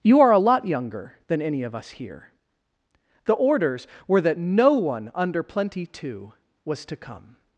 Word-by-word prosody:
You 245 +6 +7
are 265 -5 +8
a 205 - +7
lot 240 +5 +3
younger 125 - -7
than 165 -2 -2
any 150 -3 -4
of 120 -1 -9
us 115 - -12
here. - - -16 0.9
The 220 - +3
orders 225 - 0 0.2
were 195 0 +4
that 170 -1 0
no 210 +12 +4
one 125 - -3
under 180 -2 -3
plenty 195 -2 -6
two 115 - -13 0.3
was - - -7
to - - -11
come." - - -19
175 Hz, 175 wpm, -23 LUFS, 130-215 Hz, 0.9 s, are